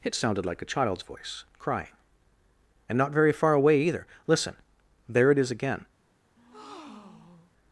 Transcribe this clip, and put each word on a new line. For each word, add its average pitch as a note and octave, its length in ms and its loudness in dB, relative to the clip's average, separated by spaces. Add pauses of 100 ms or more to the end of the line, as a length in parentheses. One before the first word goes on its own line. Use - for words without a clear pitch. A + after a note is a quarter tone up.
"It A#3+ 120 -6
sounded G2+ 320 -2
like E2+ 160 -8
a - 80 -14
child's G#2+ 320 -2
voice, - 420 -16 (140)
crying." A2+ 360 -8 (920)
"And A2+ 80 -2
not C#3 140 0
very D3+ 200 4
far D#3 220 2
away, D3 280 4
either. D#3 260 -4 (180)
Listen; - 300 0 (520)
there A#2+ 220 4
it C#3+ 80 4
is C3 140 0
again." A#2+ 340 -6 (1900)